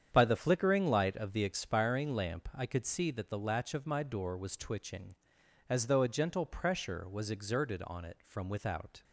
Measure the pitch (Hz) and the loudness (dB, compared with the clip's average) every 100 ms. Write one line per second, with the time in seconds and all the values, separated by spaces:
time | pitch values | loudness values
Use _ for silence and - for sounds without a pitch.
0 | _ 127 117 113 156 180 190 196 180 107 | _ 6 6 4 4 4 4 4 4 4
1 | 95 - 101 104 101 - - 110 113 127 | 4 0 -4 0 0 -2 0 2 2 0
2 | 147 120 90 85 - 135 127 131 - - | 0 0 -2 -4 -8 -6 -2 -2 -2 -2
3 | 175 120 101 104 107 113 - 147 147 147 | -2 -2 -6 -4 0 -2 -2 -6 -2 -4
4 | 147 110 90 90 95 - - 107 - 92 | -2 -2 -2 -4 -6 -8 -6 -6 -6 -10
5 | 95 92 _ _ _ _ _ 127 117 135 | -12 -18 _ _ _ _ _ -2 2 4
6 | 127 120 165 185 160 - 175 185 - 85 | 4 2 0 -2 -4 -2 -2 -2 -4 -6
7 | 90 101 107 101 101 123 143 92 - 87 | -4 -6 -4 -4 0 0 0 -4 -6 -8
8 | 85 - _ - 92 101 110 82 - - | -10 -14 _ -6 -4 -2 -2 -4 -6 -18
9 | _ | _